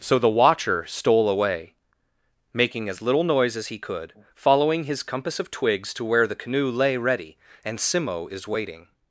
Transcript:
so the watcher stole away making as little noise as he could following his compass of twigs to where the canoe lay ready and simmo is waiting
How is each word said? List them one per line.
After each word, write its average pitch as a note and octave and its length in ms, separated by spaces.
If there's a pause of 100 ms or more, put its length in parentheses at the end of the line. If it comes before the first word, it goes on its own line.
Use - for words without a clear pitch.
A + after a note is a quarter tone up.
so - 160
the A#2+ 100
watcher A2 600
stole A2+ 420
away G2 460 (800)
making A#2 340
as F#2+ 140
little C3 200
noise C3 320
as A2 120
he A2+ 100
could E2+ 360 (200)
following D3 520
his C#3 180
compass C3+ 360
of F#3 120
twigs G#2 420
to - 100
where A#2 220
the G2+ 100
canoe C3+ 360
lay C3 260
ready A#2 400 (260)
and A2 140
simmo G2 540
is F#2+ 160
waiting F#2 400 (240)